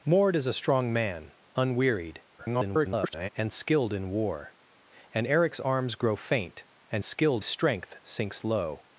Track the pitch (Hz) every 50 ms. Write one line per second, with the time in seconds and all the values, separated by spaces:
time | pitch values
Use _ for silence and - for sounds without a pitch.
0 | _ 147 165 196 202 196 175 160 127 127 113 - - - 139 131 127 120 113 117
1 | 113 104 90 80 78 78 - _ _ _ _ - 131 131 123 120 131 131 117 92
2 | 82 82 78 - - _ _ - - 117 120 123 107 101 98 95 - 95 95 104
3 | 92 - - 82 90 98 - - 110 110 - - - - 151 151 123 107 104 98
4 | 95 92 95 110 110 101 82 73 73 - - _ _ _ _ _ _ _ - -
5 | - - - 113 120 117 143 165 170 156 - - - 135 131 131 127 123 113 -
6 | - 113 107 - - - 147 120 92 82 - - - _ _ _ _ _ - 104
7 | 98 - - - 156 156 131 110 - - - - - 151 120 92 - - - -
8 | - - - - 110 98 - - - 110 110 104 87 78 76 - - _ _